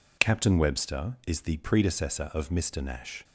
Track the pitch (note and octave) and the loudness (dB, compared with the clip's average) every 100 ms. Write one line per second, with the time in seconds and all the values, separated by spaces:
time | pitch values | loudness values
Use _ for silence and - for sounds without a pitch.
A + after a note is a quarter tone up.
0 | _ _ - A2 A2 F2+ D2+ C#2 - C2+ | _ _ 2 4 4 4 4 0 -4 -4
1 | F2+ B2+ - D#2+ - D#2 - A2 G2 - | -6 -6 -6 -4 -2 -4 2 4 4 0
2 | D2 - D#2 D#2+ D2 E2+ - - C2+ B1 | -4 -4 -4 -4 0 -2 -2 -4 -6 -6
3 | - - - | -10 -14 -14